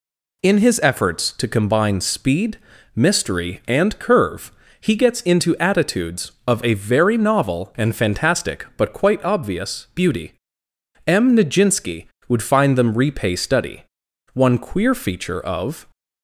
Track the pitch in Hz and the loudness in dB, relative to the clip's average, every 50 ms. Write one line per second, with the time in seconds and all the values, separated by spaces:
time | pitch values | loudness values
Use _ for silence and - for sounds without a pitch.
0 | _ _ _ _ _ _ _ _ - 185 202 208 208 240 233 - - 139 120 - | _ _ _ _ _ _ _ _ 2 2 4 6 4 4 2 4 0 0 2 2
1 | 107 92 80 - - - - - - 113 - 117 107 98 110 107 107 104 98 92 | -2 -2 -2 -2 -6 -6 -4 -6 -6 -2 0 0 2 2 2 2 2 2 0 0
2 | - - - - _ 131 135 170 214 226 214 - _ _ - - _ _ _ 107 | -2 -4 -6 -2 _ 0 0 0 -2 -4 -6 -10 _ _ -20 -20 _ _ _ 2
3 | 123 185 202 - - - 95 87 87 87 90 - _ - 120 139 180 214 - - | 2 2 2 0 -2 -2 -4 -4 -4 -6 -8 -10 _ -2 0 0 0 0 -2 -6
4 | - - 247 214 135 - - 82 - - _ _ _ _ _ _ - - 220 214 | 0 2 4 4 4 0 -4 -10 -16 -20 _ _ _ _ _ _ -2 -2 0 2
5 | 254 240 240 - - 175 175 175 - 170 160 - 165 185 202 - 156 - - 92 | 2 0 0 0 0 2 2 2 2 0 0 0 0 0 0 0 -2 -2 -4 -6
6 | 85 82 87 87 - - _ _ _ - 120 107 - 120 110 101 98 101 120 139 | -6 -6 -8 -10 -12 -14 _ _ _ -2 -2 0 0 -2 -2 -2 0 0 2 2
7 | 175 202 226 233 208 214 220 208 135 98 85 85 92 - _ - 110 110 110 - | 4 2 2 2 0 0 0 0 -2 -2 -4 -6 -8 -10 _ -2 -2 -2 0 0
8 | 117 104 101 - - 160 175 - - 90 71 - - - _ - 110 - - - | -2 -2 0 0 0 0 0 -2 -4 -6 -8 -8 -14 -20 _ -4 -4 -4 -2 0
9 | - 202 214 - - 170 208 185 127 101 90 80 92 - - - - _ _ - | 0 0 0 0 -2 -4 -4 -2 -4 -6 -6 -6 -6 -8 -10 -12 -14 _ _ 0
10 | 180 180 - 85 80 - _ _ _ _ _ _ _ _ _ _ _ _ _ _ | 0 0 0 -2 -8 -12 _ _ _ _ _ _ _ _ _ _ _ _ _ _
11 | - - 170 208 240 262 240 226 196 139 - 175 202 196 - - - 92 82 80 | -2 0 2 4 4 4 4 4 2 2 2 2 2 2 2 -2 -6 -8 -10 -10
12 | - _ _ _ _ - 120 113 - - 139 135 139 139 135 127 123 117 107 117 | -14 _ _ _ _ -2 -2 -2 0 2 2 4 4 4 4 4 2 2 2 0
13 | 131 147 139 - - 95 90 - - - 135 120 92 67 50 - _ _ _ _ | 0 0 -2 -2 -4 -4 -2 -4 -2 -2 -2 -2 -2 -4 -12 -16 _ _ _ _
14 | _ _ _ _ _ _ _ 127 131 127 123 117 - - - 185 214 254 254 - | _ _ _ _ _ _ _ 2 2 2 2 0 -2 -6 -4 0 0 0 0 0
15 | - 104 90 90 - - 87 87 - - 90 82 92 123 160 - - _ _ _ | -4 -6 -6 -6 -8 -8 -8 -8 -6 -6 -6 -4 -4 -6 -8 -10 -18 _ _ _
16 | _ _ _ _ | _ _ _ _